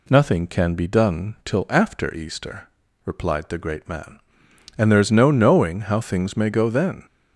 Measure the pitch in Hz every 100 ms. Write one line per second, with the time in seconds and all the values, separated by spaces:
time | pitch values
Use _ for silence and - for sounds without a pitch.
0 | _ 135 147 90 85 - 87 85 85 110
1 | 110 82 98 - - 101 - 147 214 -
2 | - 80 78 - - 104 - _ _ _
3 | - - 85 76 78 85 82 78 - 80
4 | - - _ _ _ _ - - 110 104
5 | 101 110 135 139 110 175 87 92 107 107
6 | - 95 92 - 107 110 113 120 180 -
7 | - _ _